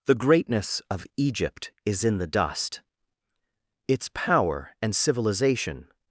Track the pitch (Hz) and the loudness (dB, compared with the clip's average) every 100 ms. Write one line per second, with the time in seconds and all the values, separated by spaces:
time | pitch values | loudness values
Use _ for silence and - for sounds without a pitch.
0 | - 123 127 165 - 113 - - _ 90 | 2 2 6 4 4 -2 -2 -8 _ -10
1 | - - 143 117 82 - - _ 107 95 | -8 -2 -2 0 -4 -4 -18 _ -4 0
2 | 113 101 85 104 80 - - - _ _ | 0 0 0 0 0 -2 -8 -10 _ _
3 | _ _ _ _ _ _ _ _ - 131 | _ _ _ _ _ _ _ _ -2 -2
4 | - - - 170 90 71 69 _ 110 101 | -2 -8 2 2 2 -2 -8 _ -4 0
5 | - 123 110 98 135 127 - 65 - _ | 0 2 0 2 0 0 -4 -8 -14 _
6 | _ | _